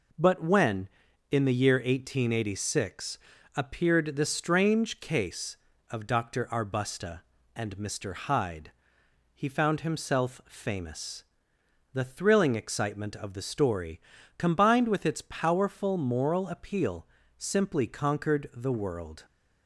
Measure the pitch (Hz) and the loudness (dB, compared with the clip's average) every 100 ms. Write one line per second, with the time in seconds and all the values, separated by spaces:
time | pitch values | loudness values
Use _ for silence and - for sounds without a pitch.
0 | _ - 175 180 160 202 139 98 95 _ | _ 2 2 2 2 4 4 2 -6 _
1 | _ _ _ 143 139 123 131 131 123 131 | _ _ _ 2 4 6 6 6 2 -2
2 | 131 135 117 113 104 95 - 156 98 - | -2 -2 0 2 0 -4 -2 0 -2 -6
3 | - - - - _ - 131 - 175 165 | -12 -12 -18 -20 _ -8 -8 -2 2 2
4 | 151 139 151 - - 180 202 220 226 - | 0 -4 -4 -4 0 2 4 2 0 -6
5 | - 156 90 - - - _ _ _ 113 | -4 -2 -2 -6 -12 -14 _ _ _ -10
6 | 107 120 117 131 117 117 104 104 101 - | -2 -2 -2 -6 -4 -4 -2 -4 -4 -8
7 | 90 82 _ _ _ - 110 95 104 - | -10 -12 _ _ _ -8 -8 -6 -8 -8
8 | 101 87 - 135 92 80 78 _ _ _ | -10 -10 -2 -2 -2 -8 -16 _ _ _
9 | _ _ _ _ 143 - 151 156 165 156 | _ _ _ _ -6 0 0 0 -2 -6
10 | - 135 127 - _ - - 98 82 - | 0 0 0 -6 _ -10 -6 -6 -8 -12
11 | - - _ _ _ _ _ _ _ 131 | -12 -14 _ _ _ _ _ _ _ -6
12 | 127 - 196 220 160 110 - - 104 101 | -6 0 6 6 6 2 -4 -2 -2 -2
13 | 104 - 101 95 - - 139 101 85 82 | -8 -6 -8 -8 -8 0 2 2 -6 -12
14 | _ - - - 175 160 208 240 226 190 | _ -20 -20 -4 0 4 6 6 4 2
15 | 165 151 - - 160 175 196 - 202 190 | 0 -2 -12 -2 0 2 0 -2 -2 0
16 | 127 120 139 180 190 170 - 202 123 85 | 0 2 2 0 -2 -10 -6 -2 0 -2
17 | - _ _ _ - 196 196 156 113 - | -12 _ _ _ -2 0 2 0 -2 -2
18 | 147 147 151 147 139 120 127 120 98 85 | -2 0 0 0 -2 -6 -4 -2 -4 -6
19 | 80 80 - _ _ _ | -10 -14 -20 _ _ _